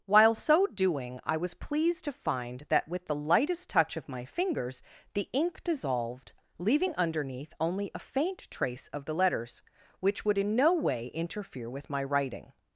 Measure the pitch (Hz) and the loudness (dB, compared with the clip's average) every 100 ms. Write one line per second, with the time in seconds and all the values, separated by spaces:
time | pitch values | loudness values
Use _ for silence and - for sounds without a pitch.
0 | - 208 220 226 - 320 381 190 190 147 | 6 6 8 4 4 4 4 2 0 0
1 | 123 127 - 160 175 - - 294 330 339 | -4 -6 -2 -2 -2 -6 -4 0 0 0
2 | - - - 131 120 127 147 156 - 175 | -6 -4 -4 -4 -4 -10 0 0 0 -8
3 | - 147 147 185 294 349 - 185 156 - | -4 -4 2 2 4 -2 0 0 0 -4
4 | - 127 120 - 381 196 123 - - - | -6 -10 -6 -4 -2 -2 -4 -6 -12 -20
5 | _ 202 - 269 339 - - 311 143 123 | _ -6 -2 0 0 -2 -4 -2 0 0
6 | 117 127 - _ _ - 180 285 370 - | -2 -6 -14 _ _ -4 0 2 0 0
7 | 170 156 139 127 151 - 165 190 202 - | 0 0 -4 -6 -10 -2 -2 0 -4 -8
8 | - 262 339 370 - - 135 123 - 147 | -4 -2 -2 -4 -12 -4 -4 -4 -8 -8
9 | 143 160 185 123 120 - _ _ - _ | -4 0 2 2 -4 -10 _ _ -20 _
10 | 190 202 208 202 202 220 294 359 175 123 | -2 0 0 2 2 4 4 4 0 -2
11 | 120 160 165 214 196 131 117 135 - 139 | -4 -4 -4 -4 -8 -8 -8 -8 -4 -4
12 | 139 143 135 98 - _ _ | 0 0 0 -6 -12 _ _